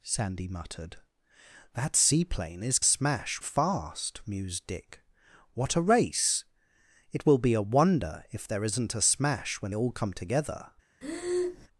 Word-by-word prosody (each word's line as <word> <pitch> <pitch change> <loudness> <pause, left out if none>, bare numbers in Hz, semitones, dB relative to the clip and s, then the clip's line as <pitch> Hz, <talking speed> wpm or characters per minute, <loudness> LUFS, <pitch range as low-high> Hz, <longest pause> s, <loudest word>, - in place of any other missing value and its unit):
Sandy 90 -1 -4
muttered. 85 -2 -12 0.8
"That - - -4
seaplane 105 - +3
is 130 +1 +3
smash 145 +1 +2
fast!" - - -3
mused 95 -3 -7
Dick. - - -12 0.5
"What 125 +6 -2
a 170 - +3
race! 230 +7 +3 0.7
It - - -7
will 145 -3 +7
be 120 -1 +2
a 110 - +1
wonder 135 - +2
if - - -10
there 105 -1 -4
isn't 110 +1 -2
a 110 - -5
smash 145 +8 +2
when 105 -1 -7
all 120 +3 -1
come 110 -4 -6
together!" 130 - -5
110 Hz, 130 wpm, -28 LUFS, 95-140 Hz, 0.8 s, will